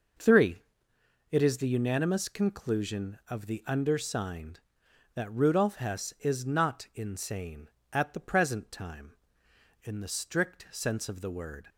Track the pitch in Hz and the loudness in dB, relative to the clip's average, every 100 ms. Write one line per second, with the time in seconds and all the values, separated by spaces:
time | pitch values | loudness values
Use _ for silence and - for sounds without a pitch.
0 | _ _ - 220 107 82 _ _ _ _ | _ _ 8 10 8 0 _ _ _ _
1 | _ _ _ 151 143 127 131 123 123 131 | _ _ _ 4 4 2 0 2 2 2
2 | 165 185 - - 202 196 - 110 101 104 | 2 0 -4 0 -2 0 -2 0 0 -4
3 | 98 104 - 117 101 110 - 135 139 151 | -6 -10 -10 -10 -6 -8 -2 -2 0 0
4 | - 127 95 85 78 90 _ _ _ _ | -2 -4 -4 -6 -10 -16 _ _ _ _
5 | _ - 104 113 147 175 202 - 117 98 | _ -8 -6 2 4 4 2 0 -4 -4
6 | - - 143 131 127 151 160 131 - - | -8 -4 -2 -2 -2 0 0 -2 -14 -10
7 | 107 95 - 98 87 73 73 _ _ 139 | -8 -8 -6 -6 -8 -12 -18 _ _ -2
8 | 143 - - 190 160 113 - - 92 73 | -2 -6 -2 2 2 -2 -8 -12 -10 -10
9 | 71 _ _ _ _ _ _ _ - 104 | -18 _ _ _ _ _ _ _ -8 -8
10 | 95 - - 165 175 - - - 123 110 | -6 -6 -2 -2 -2 -6 -16 -4 -2 -2
11 | - 92 95 87 82 73 - | -6 -6 -6 -6 -8 -12 -16